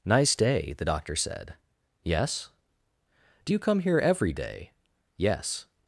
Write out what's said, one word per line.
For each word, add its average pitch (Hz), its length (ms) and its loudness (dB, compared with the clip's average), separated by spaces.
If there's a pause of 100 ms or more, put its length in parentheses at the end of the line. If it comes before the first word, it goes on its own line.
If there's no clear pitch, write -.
"Nice 127 320 4
day," 107 380 0
the 71 120 -6
Doctor 78 340 -2
said. - 380 -8 (480)
"Yes." - 480 -2 (960)
"Do - 80 0
you 208 80 2
come 208 200 2
here 170 200 2
every 127 340 2
day?" 58 380 -10 (460)
"Yes." - 500 -2 (200)